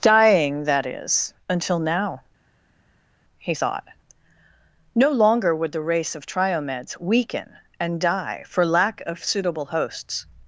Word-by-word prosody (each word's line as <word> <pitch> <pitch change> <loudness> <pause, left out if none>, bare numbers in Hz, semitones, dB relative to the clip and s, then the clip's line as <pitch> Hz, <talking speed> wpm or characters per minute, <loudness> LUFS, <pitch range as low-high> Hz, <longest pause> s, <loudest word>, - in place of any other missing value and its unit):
Dying 200 - +6
that 140 -2 +1
is, - - 0 0.2
until 180 0 0
now, 170 +5 -2 1.1
he - - -3
thought. - - -2 1.1
No 265 +5 +5
longer 220 - +4
would 160 -1 -3
the 155 -1 -5
race 165 -1 -1
of 150 - -12
Triomeds 155 -9 -3
weaken 225 +7 -1 0.2
and 170 -1 -3
die 180 +1 -1
for 180 -2 +2
lack 180 +6 +2
of 170 0 -8
suitable 175 -8 -1
hosts. 160 +2 -4
170 Hz, 125 wpm, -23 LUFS, 160-200 Hz, 1.1 s, Dying